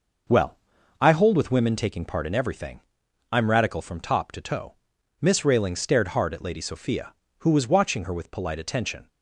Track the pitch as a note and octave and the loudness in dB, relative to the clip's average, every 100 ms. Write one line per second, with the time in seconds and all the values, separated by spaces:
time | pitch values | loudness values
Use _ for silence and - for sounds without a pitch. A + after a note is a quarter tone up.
0 | _ _ _ A#2 C#2 _ _ _ _ _ | _ _ _ 2 2 _ _ _ _ _
1 | C#3+ D#3+ G#3+ F3 - B2+ A#2 A2 G2+ F2 | 4 6 4 4 2 0 2 0 -4 -6
2 | E2 F2 D2+ G#2 C3 - C#2 B1 _ _ | -6 -4 -2 -2 -4 -6 -12 -14 _ _
3 | _ _ _ A#2+ A2 A2+ A2 E2 - E2+ | _ _ _ 0 2 2 2 -2 -8 -12
4 | - A#2+ - - - B2 - _ _ _ | -4 -4 -4 -12 -8 -8 -8 _ _ _
5 | _ _ D#3 G3 D3 B2 G2 F2+ - C3 | _ _ 0 2 2 2 2 -4 2 2
6 | F#2+ C3 F2 D#2+ F2+ E2 - - - G#2 | 2 -2 -2 -4 -8 -8 -10 -8 -4 -4
7 | - _ _ _ E3 D3+ A#2 F#3 G3 - | -6 _ _ _ 2 2 4 2 2 -4
8 | E2+ F2 - - F2 D#2+ D#2+ C3 G#2+ - | -4 -6 -8 -8 -6 -6 -6 -4 -6 -10
9 | - _ | -18 _